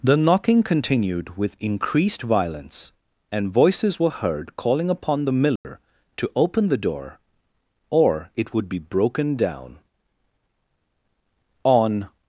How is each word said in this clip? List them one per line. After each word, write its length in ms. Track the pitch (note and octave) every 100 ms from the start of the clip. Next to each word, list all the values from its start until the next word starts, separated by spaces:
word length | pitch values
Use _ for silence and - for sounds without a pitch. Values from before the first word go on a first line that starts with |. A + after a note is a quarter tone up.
The 140 | B2+ D3
knocking 460 | D#3 F#3+ - A#3
continued 720 | G#3+ D#3+ - C3 G2 F2 E2 F2+
with 180 | G2+ _
increased 640 | G#2+ G2+ - D3 G3 -
violence, 680 | A#2 G#2+ F2 D2+ C2+ - - _ _ _ _
and 220 | G#2 G2+
voices 460 | G#2 E3 F#3+ G#3 -
were 100 | E3
heard 460 | - G2 D2+ -
calling 340 | - A#2 C#3 F3
upon 360 | F3+ - D3
the 60 | C#3+
miller 480 | C3 C#3+ C3+ - - _ _ _ -
to 120 | A#2
open 340 | - F3 A3+ G3+
the 80 | B2+
door, 420 | G2 D2 C2+ - _ _ _ _ _ _ _
or 400 | D#3 C#3 D#2 E2
it 200 | - A2
would 160 | A2+ F#2+
be 100 | F2+
broken 560 | D#2 F#2 A2+ C3+ D3 C3+
down. 440 | G2 C#2 B1+ B1+ _ _ _ _ _ _ _ _ _ _ _ _ _ _ _ _ _ _ C3
On 440 | B2 A2 G#2 F#2+ _